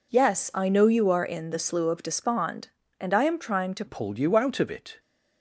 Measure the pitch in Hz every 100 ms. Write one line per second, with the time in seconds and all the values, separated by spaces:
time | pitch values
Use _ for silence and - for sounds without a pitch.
0 | _ 233 262 185 - 196 190 196 214 226
1 | 202 175 - 165 160 160 - 175 165 170
2 | 165 - - 233 160 - - _ _ _
3 | 185 202 294 330 277 190 185 190 208 -
4 | 101 104 151 220 262 - 127 - - -
5 | _ _ _ _